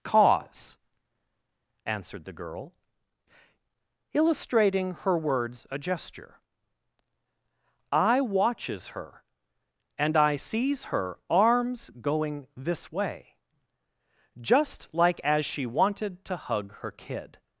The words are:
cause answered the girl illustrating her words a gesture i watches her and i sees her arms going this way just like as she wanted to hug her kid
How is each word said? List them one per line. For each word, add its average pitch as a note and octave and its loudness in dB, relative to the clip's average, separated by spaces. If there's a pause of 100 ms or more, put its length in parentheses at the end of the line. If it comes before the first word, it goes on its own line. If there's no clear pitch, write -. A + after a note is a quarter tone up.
cause - 2 (1080)
answered G2 -6
the F#2+ -10
girl F2 -10 (1400)
illustrating G#3+ 2
her F3+ 0
words B2+ -2
a C#3 -6
gesture - -8 (1500)
i G3 2
watches G3 -2
her D#2+ -12 (760)
and D#3 2
i D3+ 4
sees C4 -4
her F#2 -2 (100)
arms A#3+ 2
going D3 -4 (100)
this D3+ -4
way C#3+ -6 (1040)
just A#3+ 2
like E3+ 4
as D3+ 2
she C#3+ -4
wanted F#3 -2
to F#3 -6
hug G#2 -4
her A2 -8
kid - -10 (220)